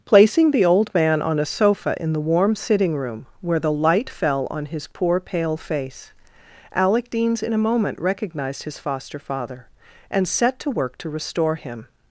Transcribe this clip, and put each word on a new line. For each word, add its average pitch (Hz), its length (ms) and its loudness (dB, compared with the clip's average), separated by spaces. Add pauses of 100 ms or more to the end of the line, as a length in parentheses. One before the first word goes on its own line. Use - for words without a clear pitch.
Placing 226 460 6
the 247 140 2
old 185 280 2
man 160 280 2
on 156 180 0
a 151 60 0
sofa 202 540 0
in 160 140 -2
the 156 60 0
warm 170 360 2
sitting 190 400 0
room 123 320 -6 (140)
where 170 180 0
the 151 120 0
light 160 380 2
fell 139 400 -2
on 151 160 -6
his 147 220 -8
poor, 175 320 -2
pale 165 380 -4
face, 139 540 -8 (640)
Alec 208 360 0
Deans 226 340 -2
in 226 100 -2
a 220 40 0
moment 220 420 0
recognized 160 640 -4
his 151 140 -8
foster 139 420 -8
father, 127 480 -8 (420)
and 190 180 0
set 247 320 -2
to - 100 -4
work 156 280 -4
to - 120 -10
restore 156 460 -2
him. 120 320 -12 (240)